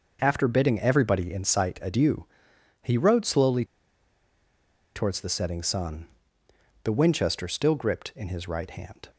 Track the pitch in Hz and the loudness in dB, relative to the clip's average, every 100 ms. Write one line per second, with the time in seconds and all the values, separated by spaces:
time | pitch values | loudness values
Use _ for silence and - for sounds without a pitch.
0 | _ _ 139 - 131 123 135 110 117 143 | _ _ 0 2 2 4 2 2 4 2
1 | 110 95 85 92 92 - 92 - 95 101 | 4 0 0 -4 -2 0 0 -2 -4 0
2 | 151 - - _ _ _ _ _ - 120 | 0 0 -8 _ _ _ _ _ -2 2
3 | 175 233 - 147 131 123 120 _ _ _ | 4 4 2 2 4 2 -4 _ _ _
4 | _ _ _ _ _ _ _ _ _ - | _ _ _ _ _ _ _ _ _ -4
5 | 104 - 90 - 87 85 - 98 85 78 | -4 -2 -6 -4 -4 -4 -4 -4 -6 -8
6 | 80 _ _ _ _ _ _ _ - 110 | -14 _ _ _ _ _ _ _ -2 4
7 | 165 160 85 - 90 - 151 151 110 87 | 4 4 0 -2 -8 0 0 2 -2 -4
8 | - - 98 87 85 82 82 - 90 - | -8 -10 -8 -6 -6 -6 -6 -12 -14 -16
9 | - | -20